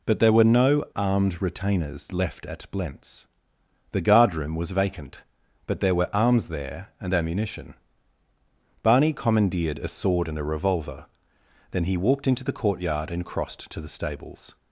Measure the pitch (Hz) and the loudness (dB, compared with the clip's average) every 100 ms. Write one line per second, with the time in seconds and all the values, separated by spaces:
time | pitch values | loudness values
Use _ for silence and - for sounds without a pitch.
0 | - 110 113 113 110 120 131 147 - - | 0 2 6 6 6 6 4 2 -2 -4
1 | 98 98 98 87 92 - 98 95 76 71 | 0 2 2 0 -4 -2 0 0 -2 -8
2 | - 87 92 - 80 80 - 98 85 - | -6 -4 -4 -4 -12 -12 -8 -6 -6 -8
3 | - - - _ _ _ _ _ _ 98 | -12 -12 -14 _ _ _ _ _ _ -2
4 | 87 107 117 82 76 80 85 90 98 - | 6 6 6 2 -4 -4 -2 0 -2 -4
5 | 69 - _ _ _ _ - 92 95 87 | -14 -16 _ _ _ _ -8 -2 2 2
6 | 87 104 120 120 92 76 67 76 95 _ | 0 2 2 2 0 -6 -6 -10 -14 _
7 | 95 90 82 90 110 - 71 - _ _ | -2 0 0 -2 -4 -8 -14 -18 _ _
8 | _ _ _ _ _ _ _ _ 110 127 | _ _ _ _ _ _ _ _ 4 4
9 | 156 143 120 110 101 90 80 73 - - | 4 2 2 4 4 2 -2 -2 -6 -2
10 | 101 90 80 78 76 78 95 90 73 69 | 0 2 0 -2 -4 0 0 0 -4 -12
11 | - _ _ _ _ _ _ 92 87 90 | -16 _ _ _ _ _ _ -2 0 2
12 | 98 135 135 123 127 - 107 90 87 76 | 2 2 0 -2 -2 -2 -2 -2 -2 -2
13 | 78 87 87 - 76 - - - 78 - | -4 -6 -4 -6 -6 -8 -10 -10 -8 -6
14 | 80 73 76 78 - - _ | -6 -6 -12 -14 -16 -18 _